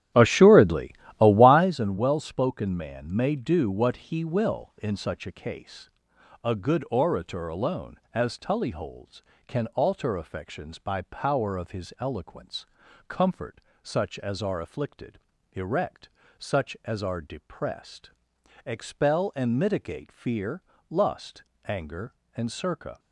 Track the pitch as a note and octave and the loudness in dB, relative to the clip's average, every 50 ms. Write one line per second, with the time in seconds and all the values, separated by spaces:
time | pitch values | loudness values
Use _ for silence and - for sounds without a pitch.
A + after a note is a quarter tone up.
0 | _ _ _ A#2+ A#2 - - - F3+ G3+ A3 E3+ A2 E2+ E2 C#2+ B1 - - - | _ _ _ 6 6 6 8 10 10 12 12 12 10 8 2 -4 -6 -8 -16 -20
1 | - - - _ A2+ G#2+ G2+ G#2 A#2+ B2+ C#3 D#3 F3+ F#3+ E3+ - A2+ G2+ F#2+ F#2 | -20 -20 2 _ 6 6 10 10 10 10 10 8 6 2 0 -2 -4 -4 -2 0
2 | A#2 C3+ D3 D#3 - - - - C3 C3 - - G#2+ G2 F2+ F2 D#2+ C#2+ C#2 C2+ | 0 0 0 -2 -6 -8 -4 -2 -2 -2 -2 -2 -4 -4 -4 -4 -6 -10 -12 -14
3 | C#2+ D#2+ F#2 G#2+ B2 C#3+ D3+ C#3 A2+ - E3+ F3+ C3+ G2+ F#2+ G2 A#2 B2 B2 - | -10 -4 -2 0 0 0 -2 -4 -2 0 2 2 2 0 0 0 0 0 0 -4
4 | - - E3 E3 E3 D#3+ D#3+ G3 A3+ F#3+ G2+ - A1+ - _ - - G#2 G#2 - | -10 -8 -6 -6 -4 -2 -2 -2 -2 -2 -4 -6 -10 -18 _ -8 -6 -6 -6 -4
5 | - G#2 F2+ - - F#2+ - - - B2 E2 C2+ - - - - - _ _ _ | -4 -6 -6 -6 -10 -14 -14 -10 -10 -10 -10 -10 -14 -20 -20 -20 -20 _ _ _
6 | _ _ _ _ - - - _ - A#2+ A#2 G2+ F#2+ C3+ D#3+ E3 - - A#2 B2 | _ _ _ _ -20 -20 -20 _ -4 -4 -4 -2 -2 -2 -2 -2 -2 -2 -2 0
7 | C#3+ F3 D3 F#2 D#2+ - - F2+ E2+ E2 D#2+ F2+ A2+ D3+ F#3 B2 C#2 A#1 - _ | 0 0 -2 -4 -6 -6 -8 -8 -6 -6 -6 -4 -4 -4 -4 -6 -10 -14 -18 _
8 | _ _ - A2+ B2 A#2+ - - - - F#3+ A#3+ G#3+ B2+ E2+ E2 E2 C#2 B1 B1 | _ _ -4 -2 -2 -2 -4 -10 -6 -4 -4 -2 -2 -6 -6 -8 -12 -12 -12 -18
9 | - _ - - _ _ _ _ _ - - B2 A2+ A2 _ - C#3 F3+ F#3+ - | -20 _ -20 -20 _ _ _ _ _ -6 -4 -4 -4 -2 _ 0 0 0 0 -2
10 | - C3 G2+ E2+ D2+ - - D#2+ D2+ - - - D#2 D#2 E2 - _ G2+ G2 F#2+ | -4 -4 -4 -4 -6 -10 -12 -14 -12 -12 -16 -14 -14 -14 -16 -12 _ -6 -6 -6
11 | F2+ _ - - - C#3 D3 C3+ A2 G2+ F#2+ F#2 F2 - - F#2+ E2+ - - _ | -6 _ -12 -4 -2 -2 0 0 -2 -2 -4 -6 -8 -8 -10 -12 -12 -12 -12 _
12 | B2 C3+ C3 F#2+ E2 - - - - _ - - - _ _ _ - - - - | -8 -6 -6 -8 -10 -12 -20 -20 -20 _ -14 -14 -14 _ _ _ -20 -20 -20 -20
13 | _ _ - - F#3 F#3+ - - - - _ - _ _ _ _ _ - - B2 | _ _ -2 0 0 0 0 -4 -12 -14 _ -20 _ _ _ _ _ -6 -4 -4
14 | G#2 - - - - G2+ G2+ F2+ G#2+ G2 F#2+ E2+ E2 - - D3 C#3+ - _ - | -4 -4 -8 -10 -8 -8 -6 -6 -4 -4 -4 -6 -6 -8 -8 -8 -8 -8 _ -18
15 | - - _ - _ _ _ _ _ _ _ F#2+ F#2 F#2 B2 E3 F#3 - _ _ | -20 -20 _ -20 _ _ _ _ _ _ _ -8 -6 -4 -4 -4 -4 -6 _ _
16 | - _ _ _ _ _ _ _ - - - C#3 B2+ - - - - - A2+ G2+ | -20 _ _ _ _ _ _ _ -6 0 0 0 0 -2 -10 -12 -8 -8 -6 -4
17 | G#2 F#2 F#2 F2 D#2 - D#2+ D#2 _ _ - - D3+ C3+ - - - - - - | -4 -4 -6 -6 -8 -12 -16 -16 _ _ -12 -8 -8 -8 -8 -10 -14 -20 -20 -20
18 | - - _ _ _ _ _ _ _ _ - - _ - A#2 - - - - _ | -20 -20 _ _ _ _ _ _ _ _ -20 -18 _ -12 -12 -12 -12 -18 -6 _
19 | D#3 C#3+ D3+ E3+ F#3+ G3+ _ C#3 B2+ A#2+ A#2 B2+ F3+ G#3+ G3+ D3 _ - E2 C#2 | 0 2 2 0 -2 -4 _ -4 -2 0 0 0 0 0 -2 -4 _ -8 -12 -12
20 | - - _ _ - B2+ A#2 G#2+ F#2+ G#2 D3+ F#3+ _ _ _ _ _ _ - F3 | -12 -18 _ _ -6 -4 -4 -2 -4 -6 -8 -10 _ _ _ _ _ _ -2 0
21 | G3+ - - - - - - - - _ _ _ _ - G#2 F#2+ D#2+ D2+ E2 E2+ | 0 0 -2 -6 -14 -20 -20 -20 -20 _ _ _ _ -8 -8 -6 -8 -10 -10 -12
22 | G#2+ B2+ _ _ _ _ _ - A#2 A#2 - - - F3+ E3 _ - C2+ A#1+ _ | -12 -12 _ _ _ _ _ -6 -6 -6 -6 -6 -4 -6 -6 _ -10 -16 -16 _
23 | _ _ | _ _